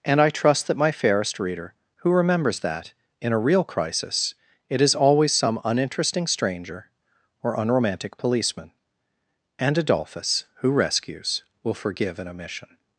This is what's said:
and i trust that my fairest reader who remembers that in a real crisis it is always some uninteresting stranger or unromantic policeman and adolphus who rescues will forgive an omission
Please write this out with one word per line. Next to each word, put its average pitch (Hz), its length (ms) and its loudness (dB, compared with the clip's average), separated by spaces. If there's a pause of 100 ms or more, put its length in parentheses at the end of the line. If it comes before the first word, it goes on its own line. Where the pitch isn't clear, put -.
and 143 160 4
i 151 100 6
trust - 380 2
that - 100 -2
my 151 140 2
fairest 104 480 0
reader 90 340 -6 (240)
who 175 140 2
remembers 175 500 2
that 85 320 -6 (260)
in 117 120 -2
a 113 60 2
real 160 260 4
crisis - 680 -4 (360)
it 131 100 0
is 139 140 4
always 147 380 4
some 110 320 0
uninteresting 135 640 -2
stranger 90 640 -6 (520)
or 120 180 -2
unromantic 110 580 0
policeman 113 540 -2 (840)
and 143 180 0
adolphus 90 720 -2 (100)
who 127 140 0
rescues 87 760 -2 (180)
will 113 120 -4
forgive 95 440 -4
an 90 100 -10
omission - 500 -14 (200)